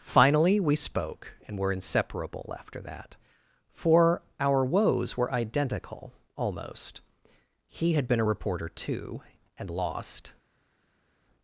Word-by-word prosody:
Finally 160 +8 +6
we 150 -7 +3
spoke, 95 - -2
and 100 - -8
were 95 0 0
inseparable 95 -1 -2
after - - -13
that. - - -13 0.5
For 170 +1 +4 0.2
our 140 -1 +3
woes 195 - +2
were 125 +1 -1
identical, 125 +3 -3 0.2
almost. - - -5 0.7
He 170 0 -1
had 145 -5 +1
been 120 -2 +2
a - - +2
reporter 95 -6 -2
too, - - -5 0.3
and 95 - -9
lost 85 -1 -2
130 Hz, 115 wpm, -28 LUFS, 95-160 Hz, 0.7 s, Finally